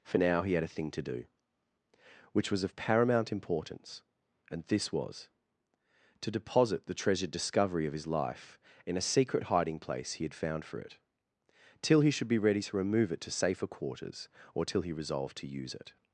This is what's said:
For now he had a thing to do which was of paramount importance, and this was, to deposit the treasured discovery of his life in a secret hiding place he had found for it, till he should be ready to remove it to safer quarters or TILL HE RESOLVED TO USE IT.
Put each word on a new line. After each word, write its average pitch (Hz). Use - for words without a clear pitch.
For -
now 87
he 95
had 82
a 80
thing 78
to 78
do 62
which -
was 95
of 95
paramount 117
importance, -
and 82
this -
was, -
to 113
deposit 107
the 90
treasured 92
discovery 87
of 73
his 78
life 73
in 90
a -
secret -
hiding 80
place -
he 82
had 76
found 78
for -
it, -
till 156
he 147
should 123
be 113
ready 104
to 101
remove 101
it 73
to -
safer 92
quarters -
or 82
TILL 90
HE 85
RESOLVED 76
TO 71
USE 67
IT. -